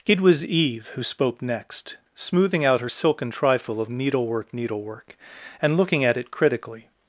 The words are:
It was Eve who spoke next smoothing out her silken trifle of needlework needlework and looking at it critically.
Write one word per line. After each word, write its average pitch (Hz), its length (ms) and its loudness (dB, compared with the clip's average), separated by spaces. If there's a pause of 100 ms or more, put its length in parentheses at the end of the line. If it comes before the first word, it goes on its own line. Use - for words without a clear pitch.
It 208 120 4
was 180 240 6
Eve 147 520 -2
who 127 80 -6
spoke 127 400 -2
next - 540 -8 (180)
smoothing 180 500 0
out 131 160 4
her 120 80 -6
silken 143 420 0
trifle 120 520 0
of 110 80 -4
needlework 123 640 -2
needlework 110 640 -8 (460)
and 151 140 2
looking 175 300 2
at 120 100 4
it 123 160 -8
critically. 117 580 -2 (180)